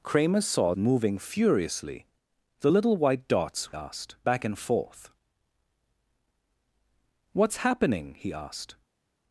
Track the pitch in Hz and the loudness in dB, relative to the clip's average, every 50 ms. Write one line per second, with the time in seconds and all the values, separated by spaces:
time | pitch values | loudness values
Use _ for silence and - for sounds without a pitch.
0 | _ - - 147 156 165 190 214 196 - - - 101 87 90 95 101 120 131 123 | _ 2 2 2 4 4 2 0 0 0 0 2 2 2 2 2 2 2 2 2
1 | 110 104 98 92 - - - 202 226 214 151 101 85 73 - - - 73 65 58 | 2 0 -2 -2 -8 -8 -2 0 2 2 2 2 0 -2 -6 -8 -10 -10 -12 -12
2 | - _ _ _ _ _ _ _ _ _ _ _ - 143 170 202 214 233 220 175 | -16 _ _ _ _ _ _ _ _ _ _ _ 2 4 4 4 4 2 2 4
3 | 151 135 135 127 - - 123 95 82 71 - - - - - 76 76 69 - - | 2 2 2 0 0 0 0 0 0 -2 -6 -10 -10 -8 -10 -12 -12 -10 -12 -14
4 | - - - _ _ 123 123 127 - 113 101 - - - 120 98 - - - - | -16 -16 -18 _ _ -2 -2 -2 -4 -6 -6 -8 -2 0 0 0 0 -4 -14 -20
5 | - - _ _ _ _ _ _ _ _ _ _ _ _ _ _ _ _ _ _ | -20 -20 _ _ _ _ _ _ _ _ _ _ _ _ _ _ _ _ _ _
6 | _ _ _ _ _ _ _ _ _ _ _ _ _ _ _ _ _ _ _ _ | _ _ _ _ _ _ _ _ _ _ _ _ _ _ _ _ _ _ _ _
7 | _ _ _ _ _ _ _ 180 214 214 - - - 247 254 - 208 160 107 82 | _ _ _ _ _ _ _ 2 2 2 0 -2 -2 -2 0 2 2 0 2 -2
8 | 73 69 - - - 98 78 76 76 - - - - - - _ _ _ _ _ | -4 -10 -16 -8 -8 -8 -8 -8 -12 -12 -14 -14 -16 -16 -18 _ _ _ _ _
9 | _ _ _ _ _ _ | _ _ _ _ _ _